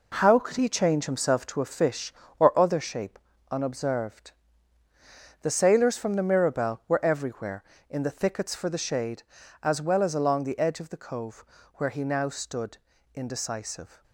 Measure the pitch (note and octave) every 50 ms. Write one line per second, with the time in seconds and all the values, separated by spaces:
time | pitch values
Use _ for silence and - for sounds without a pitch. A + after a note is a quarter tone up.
0 | _ _ - - G3 G3 A3+ B3 - - - - B3+ A#3 - - G3 E3+ D#3 D3+
1 | - - C3+ - - - C3 B2 - - - C#3+ C3+ - - - E3+ C3 A#2+ -
2 | - - _ - - - - _ D#3+ - - - F3+ F3+ F3+ D#3 - - - B2
3 | G#2 G2 _ - _ _ _ _ _ _ C3+ C3+ C#3 C3 B2+ - - C#3 C3 A#2+
4 | A2+ G#2+ - - _ - _ _ _ _ _ _ _ _ _ _ _ _ _ _
5 | _ - - - - - - _ - D#3 - - F#3 F#3 G3+ A#3 A#3+ A#3+ A#3 -
6 | - G#3+ G3+ G3 F#3+ F#3 F#3+ F#3 F3+ D#3+ B2+ C3 A#2 A2+ A2+ - _ _ E3 -
7 | - E3+ D#3 C#3+ C#3+ C3 A#2 - A2+ G2+ G2 G2+ _ _ - _ _ _ - D3
8 | C#3 C#3+ - - - F#3+ - - G3 - - - - F3 D#3+ E3 - - D3+ B2+
9 | A#2 A#2 A#2 - _ _ - - - - - _ - D3+ D#3 C#3+ D3+ E3 F#3 G3
10 | G3+ F3 D3+ D3+ C#3+ C#3+ C#3 C#3+ C#3 C3+ C3 - D#3+ E3 D#3+ - E3 - - -
11 | - - C3+ A#2+ A#2 A2+ - - - _ - - - _ _ - D3 C3 - C#3+
12 | C#3 C#3 C#3+ C#3 C#3 C#3 - - - _ - B2 A2+ G#2+ - _ _ _ _ _
13 | _ _ _ C#3 B2+ A#2+ B2+ - - - A#2 A2 G#2 - - - E2 - - _
14 | _ _